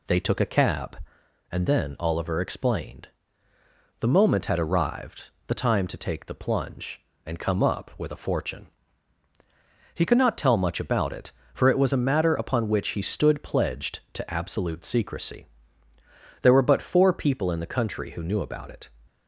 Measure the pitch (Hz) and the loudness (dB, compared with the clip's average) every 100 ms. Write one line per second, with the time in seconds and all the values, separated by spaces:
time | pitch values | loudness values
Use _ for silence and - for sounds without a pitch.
0 | - 90 - 98 104 - 127 78 67 - | 2 0 2 0 2 2 2 0 -6 -12
1 | - _ _ _ _ 90 90 139 73 71 | -14 _ _ _ _ -2 2 0 0 -2
2 | 85 80 82 82 92 - 127 98 78 - | -2 0 -2 -2 -4 -2 0 0 -4 -14
3 | - _ _ _ _ _ _ _ _ _ | -20 _ _ _ _ _ _ _ _ _
4 | 123 160 208 104 - 85 80 90 76 - | 2 4 4 2 0 0 2 2 0 -4
5 | - - - _ - 110 123 107 92 - | -14 -16 -20 _ -6 -2 2 2 0 -4
6 | - 80 - - - 107 - - - - | -4 -6 -6 -8 -2 -2 -2 -10 -14 -14
7 | _ _ - 82 - 92 131 - - - | _ _ -10 -4 -2 2 2 0 -8 -10
8 | 85 - - 85 - - - _ _ _ | -8 -6 -2 -2 -4 -12 -16 _ _ _
9 | _ _ _ _ _ _ _ _ _ - | _ _ _ _ _ _ _ _ _ -2
10 | 170 240 254 - 139 107 90 - 82 117 | 2 4 4 2 2 4 2 -2 -2 0
11 | 73 53 - _ _ - 127 127 135 131 | -2 -6 -12 _ _ 2 2 4 2 2
12 | 123 147 160 143 - 123 110 104 - 104 | 2 2 2 0 0 0 2 0 0 -4
13 | - - 151 151 - 131 85 64 - - | -4 2 4 2 0 0 0 -2 -8 -10
14 | _ - - 87 85 - 87 80 - 120 | _ -10 -4 -4 -4 -4 -4 -4 -2 -2
15 | 104 - - - - _ _ _ _ _ | -2 -6 -6 -8 -16 _ _ _ _ _
16 | _ - - - 127 131 123 139 - 175 | _ -20 -20 2 6 6 4 0 2 4
17 | 190 185 147 131 90 85 82 - 113 - | 4 2 -2 0 -2 -2 -2 -2 -2 -4
18 | 69 - 82 104 76 - - - - - | -8 -6 -2 -2 -2 -8 -10 -16 -20 -20
19 | - _ | -20 _